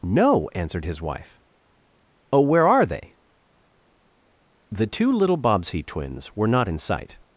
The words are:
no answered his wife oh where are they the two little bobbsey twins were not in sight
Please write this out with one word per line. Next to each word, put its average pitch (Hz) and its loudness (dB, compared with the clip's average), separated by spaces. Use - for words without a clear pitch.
no 123 2
answered 85 -6
his 80 -8
wife - -10
oh 139 6
where 160 4
are 240 4
they - -10
the 107 -2
two 233 0
little 190 2
bobbsey 104 0
twins 67 -10
were 107 0
not 120 2
in 82 -4
sight - -6